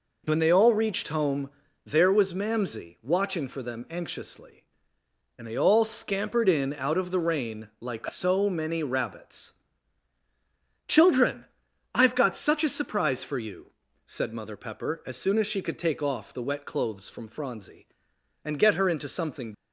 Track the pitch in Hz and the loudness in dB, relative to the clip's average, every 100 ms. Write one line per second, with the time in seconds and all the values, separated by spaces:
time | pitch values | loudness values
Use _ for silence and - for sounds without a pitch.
0 | _ _ - 156 160 180 233 214 220 - | _ _ -2 2 4 6 6 4 0 0
1 | - 151 147 139 139 _ _ _ - 156 | -2 -2 0 -2 -6 _ _ _ 0 4
2 | 185 208 190 175 208 226 185 113 85 85 | 6 4 2 -2 -2 0 0 -4 -8 -16
3 | 120 175 196 170 135 139 120 117 120 170 | -2 0 0 -2 -4 -6 -8 -8 -8 -8
4 | 170 - - - 78 - _ _ _ _ | -6 -8 -8 -10 -14 -20 _ _ _ _
5 | _ _ _ - 117 117 160 220 220 - | _ _ _ -16 -8 0 4 4 4 0
6 | - 196 202 233 202 156 135 147 135 170 | -2 -4 0 2 4 2 0 -2 0 0
7 | 180 180 165 156 117 110 107 _ 120 117 | 0 0 0 0 -2 -6 -12 _ -8 -6
8 | - - 180 190 202 170 156 165 143 131 | -4 0 2 2 2 0 -2 -2 -2 -2
9 | 113 - - - - _ _ _ _ _ | -2 -8 -12 -10 -10 _ _ _ _ _
10 | _ _ _ _ _ _ _ _ - - | _ _ _ _ _ _ _ _ 2 6
11 | 349 262 190 120 - _ _ _ _ - | 6 6 0 0 -18 _ _ _ _ 2
12 | 254 247 196 - - 302 302 - 277 208 | 2 4 2 2 0 2 0 0 -2 0
13 | 156 131 - 135 110 87 - _ _ _ | 0 -2 -4 -6 -6 -10 -18 _ _ _
14 | - - 120 113 104 104 117 107 127 160 | -10 -4 -4 -4 -8 -10 -10 -6 -6 -6
15 | - - 190 214 208 202 170 147 170 147 | -6 -2 2 2 2 -2 -4 -2 -2 0
16 | 147 123 - 127 123 143 - 151 120 101 | -2 -2 -6 -6 -4 -6 -4 -2 -2 -4
17 | - - 110 - 139 113 92 87 _ _ | -10 -10 -12 -8 -6 -8 -12 -20 _ _
18 | _ _ _ _ 156 147 214 170 190 156 | _ _ _ _ -8 2 2 4 0 0
19 | 139 - 160 139 117 104 _ | -2 -2 -2 -4 -10 -10 _